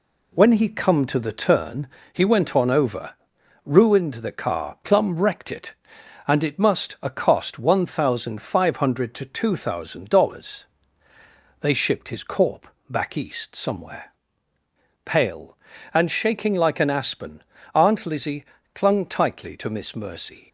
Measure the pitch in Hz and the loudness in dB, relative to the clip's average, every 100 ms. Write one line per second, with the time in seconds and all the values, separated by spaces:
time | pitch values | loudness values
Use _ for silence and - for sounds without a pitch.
0 | _ _ _ - 226 220 220 - - 160 | _ _ _ 4 6 6 2 0 2 2
1 | 135 127 113 - - 139 80 131 139 - | 2 0 -2 -4 2 2 2 -8 -10 -14
2 | - - 190 220 165 143 123 139 131 98 | -14 -2 2 2 2 2 2 2 0 -4
3 | - - _ _ _ _ - 147 220 202 | -12 -18 _ _ _ _ 4 6 8 4
4 | 165 117 110 - - 85 73 - - 202 | 2 -6 -8 -4 -4 -2 -4 -10 2 2
5 | 208 165 202 - - - - - _ - | 2 0 -2 -2 -12 -12 -12 -20 _ -20
6 | - - - 147 151 151 214 185 - - | -20 -12 0 0 0 2 2 2 -6 -8
7 | 135 - - 104 - - 120 190 180 - | -10 -2 2 2 0 -4 2 2 0 0
8 | 143 120 - 107 - 185 180 - 139 120 | 0 0 -4 -10 -2 0 0 0 -2 0
9 | 120 - 131 - 226 175 120 87 85 - | -6 -8 -12 -2 -2 0 -4 -6 -10 -14
10 | 101 196 123 - - - _ _ _ _ | 2 4 4 -2 -16 -18 _ _ _ _
11 | _ _ - _ _ _ 147 135 - 110 | _ _ -20 _ _ _ -2 -2 0 -4
12 | - 87 - - 170 - - _ _ 120 | -4 -12 -8 0 0 0 -18 _ _ -6
13 | - 156 117 - - - - 95 82 76 | -4 -6 -8 -10 -12 -8 -8 -8 -10 -16
14 | - _ _ _ _ _ _ _ _ _ | -18 _ _ _ _ _ _ _ _ _
15 | - 160 110 80 73 _ _ - - 165 | -2 0 0 -4 -18 _ _ -20 -4 0
16 | 170 - 220 226 214 190 165 139 147 143 | 0 0 -2 -2 -2 2 0 2 -2 0
17 | - - 76 78 _ _ - 156 180 220 | -4 -8 -12 -14 _ _ -2 4 4 4
18 | 170 151 151 143 - _ _ - 196 202 | -4 -6 -6 -8 -12 _ _ 0 2 2
19 | 180 - 156 - 87 80 117 107 95 113 | -2 0 0 -2 -16 -10 -6 -6 -8 -10
20 | 101 85 - - _ | -10 -10 -14 -16 _